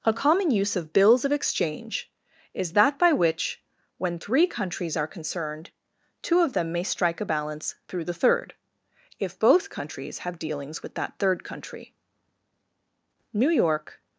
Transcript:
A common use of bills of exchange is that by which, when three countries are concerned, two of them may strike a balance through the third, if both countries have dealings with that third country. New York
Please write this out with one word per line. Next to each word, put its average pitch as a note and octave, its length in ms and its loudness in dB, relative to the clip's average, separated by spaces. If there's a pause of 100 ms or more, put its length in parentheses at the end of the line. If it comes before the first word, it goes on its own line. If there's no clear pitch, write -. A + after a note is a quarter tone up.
A A3 100 2
common E4+ 360 2
use G3+ 260 0
of D#3+ 180 -4
bills A3 320 6
of C4+ 60 0
exchange - 800 -4 (440)
is E3+ 180 -4
that A3 240 4
by F4 160 4
which, F3 480 0 (380)
when F3 180 -2
three C4 320 2
countries F#3 480 -4
are D#3 120 -2
concerned, D#3 640 -8 (500)
two E4+ 180 2
of D4+ 140 2
them E3 180 0
may E3+ 140 -2
strike E3+ 340 0
a G3+ 60 -2
balance D3+ 520 -4 (120)
through F3+ 160 -4
the E3+ 180 -4
third, - 340 2 (680)
if F#3 180 -4
both D4 320 4
countries - 480 -8
have F3 200 -8
dealings D3 440 -6
with D#3+ 120 -10
that - 240 -6
third F#3 260 0
country. - 500 -12 (1400)
New B3 180 2
York E3 500 0 (180)